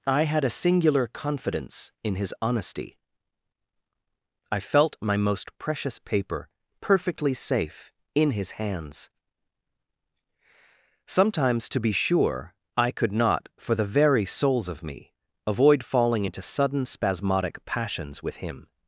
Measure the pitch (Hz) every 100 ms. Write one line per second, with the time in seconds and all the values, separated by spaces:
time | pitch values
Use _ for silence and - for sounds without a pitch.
0 | - 135 156 156 135 - 175 180 160 139
1 | 120 - 147 147 - 85 65 - - _
2 | 107 95 98 - 113 120 - - 58 _
3 | _ _ _ _ _ _ _ _ _ _
4 | _ _ _ _ _ 104 - 143 156 -
5 | 107 101 104 101 - _ - 151 139 -
6 | - 104 - 78 76 _ _ _ - 190
7 | - - 147 127 - 123 82 - - _
8 | _ 147 156 107 95 - 107 92 76 -
9 | - _ _ _ _ _ _ _ _ _
10 | _ _ _ _ _ _ _ _ _ _
11 | - - 214 170 135 117 - 127 110 98
12 | - 175 95 64 78 _ _ - 120 -
13 | 110 107 113 87 - _ - 107 101 120
14 | 151 131 95 - 139 127 90 82 80 69
15 | - _ _ _ - 104 143 147 - 127
16 | 120 113 98 - - - 139 139 127 -
17 | 104 92 98 95 90 - - - 113 -
18 | 73 71 80 - 85 67 - _